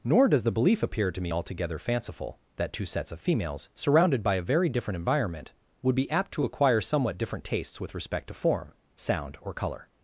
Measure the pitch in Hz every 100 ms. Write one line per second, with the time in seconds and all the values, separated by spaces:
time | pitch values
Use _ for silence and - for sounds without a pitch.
0 | 120 185 269 143 110 104 143 226 - -
1 | 95 90 87 85 - 87 85 80 - 120
2 | - - 58 - _ - 87 - 92 -
3 | 71 80 - 139 82 71 - - - 147
4 | 175 131 104 95 90 147 180 120 - 87
5 | 90 147 101 82 - _ _ _ 127 123
6 | 139 165 190 - 135 - 139 113 - 147
7 | 120 92 113 104 - 98 - - 90 87
8 | - 85 - - 170 101 - _ _ -
9 | - 90 71 71 98 87 90 64 - _